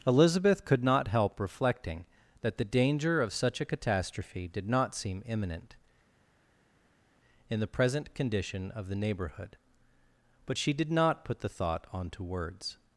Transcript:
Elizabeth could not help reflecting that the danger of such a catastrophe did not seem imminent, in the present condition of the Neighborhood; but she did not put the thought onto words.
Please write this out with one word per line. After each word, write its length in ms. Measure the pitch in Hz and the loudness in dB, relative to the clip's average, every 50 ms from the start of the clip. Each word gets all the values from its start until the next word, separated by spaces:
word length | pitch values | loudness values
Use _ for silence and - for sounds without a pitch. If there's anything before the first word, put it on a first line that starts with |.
| _ | _
Elizabeth 580 | 131 123 135 165 170 165 185 180 202 190 - - | 4 6 8 6 6 6 4 4 4 2 2 2
could 180 | - 139 120 123 | 2 2 2 4
not 260 | 131 131 139 131 110 | 2 2 2 2 2
help 300 | 98 117 104 98 - - | 2 2 2 2 0 -4
reflecting 640 | 101 90 - - 135 123 120 - - 87 80 82 90 _ _ _ _ _ _ _ | -6 -6 -4 0 0 0 0 0 -6 -8 -8 -8 -12 _ _ _ _ _ _ _
that 160 | - 113 - | -4 -4 -2
the 80 | - - | -2 -4
danger 560 | 101 - 127 127 135 147 147 147 165 170 156 | 0 2 4 4 4 2 0 0 0 2 0
of 120 | 123 101 | 0 -2
such 260 | - - - 123 - - | -2 0 -2 -2 0 -2
a 60 | 151 | -4
catastrophe 800 | - 151 - - 120 101 95 90 - - - - - - 92 90 | -4 -4 -4 0 0 2 2 0 -2 -6 -8 -10 -8 -8 -8 -8
did 220 | 87 - 104 92 104 | -6 -6 -6 -2 0
not 260 | 123 127 131 107 - | 0 0 0 0 -4
seem 280 | - - 104 92 95 107 | -8 -6 -6 -6 -6 -6
imminent, 480 | 117 113 110 104 87 82 87 - - - - _ _ _ _ _ _ _ _ _ _ _ _ _ _ _ _ _ _ _ _ _ _ _ _ _ _ _ _ _ _ _ _ _ _ | -4 -4 -4 -2 -4 -6 -8 -10 -16 -20 -20 _ _ _ _ _ _ _ _ _ _ _ _ _ _ _ _ _ _ _ _ _ _ _ _ _ _ _ _ _ _ _ _ _ _
in 100 | 113 107 | -2 -2
the 80 | 110 | -2
present 480 | - - - 127 123 131 151 147 - _ | -2 0 0 2 2 2 -2 -6 -6 _
condition 560 | - 143 120 107 101 92 - - 95 92 98 | -4 -2 0 0 0 -2 -2 -6 -6 -8 -6
of 160 | 113 113 95 | -8 -10 -8
the 80 | 92 98 | -6 -4
Neighborhood; 600 | 101 104 107 104 92 92 80 - - 92 95 - _ _ _ _ _ _ _ _ _ _ _ _ _ _ _ _ _ _ | -2 0 -2 -2 -2 -4 -6 -6 -10 -14 -14 -14 _ _ _ _ _ _ _ _ _ _ _ _ _ _ _ _ _ _
but 100 | - 135 | -6 -4
she 180 | - - 151 147 | -2 0 0 0
did 180 | 143 160 156 | 0 0 2
not 340 | 165 165 165 165 - - - | 4 4 4 4 2 0 -4
put 160 | - 120 _ | -6 -6 _
the 80 | - - | -4 -8
thought 380 | - - 92 82 82 87 - - | -4 -2 0 0 0 -2 -6 -8
onto 320 | - 92 90 85 - - 95 | -8 -6 -6 -6 -8 -8 -8
words. 540 | 87 92 90 85 80 90 92 - - - _ _ _ _ | -6 -4 -4 -4 -6 -8 -10 -12 -12 -12 _ _ _ _